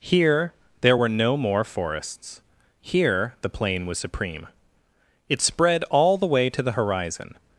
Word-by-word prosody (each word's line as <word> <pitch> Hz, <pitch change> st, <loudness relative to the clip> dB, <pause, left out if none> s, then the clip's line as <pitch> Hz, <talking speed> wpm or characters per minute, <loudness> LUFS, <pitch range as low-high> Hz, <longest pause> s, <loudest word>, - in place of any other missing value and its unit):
Here 165 Hz, -2 st, +3 dB, 0.3 s
there 125 Hz, 0 st, +6 dB
were 120 Hz, -1 st, +2 dB
no 115 Hz, +4 st, +1 dB
more 105 Hz, -7 st, 0 dB
forests: -, -, -8 dB, 0.4 s
here 165 Hz, -9 st, 0 dB
the -, -, -4 dB
plain 95 Hz, -5 st, -3 dB
was 85 Hz, -, -5 dB
supreme. 80 Hz, 0 st, -7 dB, 0.8 s
It -, -, 0 dB
spread 170 Hz, 0 st, +3 dB
all 170 Hz, +7 st, +4 dB
the 195 Hz, 0 st, 0 dB
way 130 Hz, -5 st, +2 dB
to 140 Hz, -, -4 dB
the 125 Hz, -3 st, -2 dB
horizon. 95 Hz, -7 st, -4 dB
125 Hz, 150 wpm, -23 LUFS, 105-160 Hz, 0.8 s, there